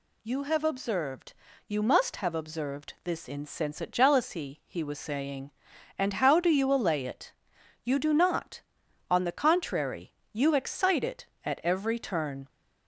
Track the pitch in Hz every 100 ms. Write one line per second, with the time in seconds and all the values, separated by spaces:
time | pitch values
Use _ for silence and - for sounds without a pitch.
0 | _ _ 214 262 277 302 311 254 - 190
1 | 147 131 - - - - _ 208 214 330
2 | 523 - 185 160 160 160 147 143 - -
3 | - 165 - 143 147 - 151 - 170 -
4 | 269 277 - 170 139 143 _ 175 147 147
5 | - 143 139 139 139 _ _ - - -
6 | 196 196 262 330 339 294 269 269 196 151
7 | 127 - - _ _ _ - _ - 269
8 | 311 302 359 160 - - _ _ _ _
9 | _ 180 180 - 302 359 - 170 139 95
10 | 90 _ _ 208 294 294 - - 370 330
11 | 151 - - _ - - 170 185 208 226
12 | - 175 151 139 139 _ _ _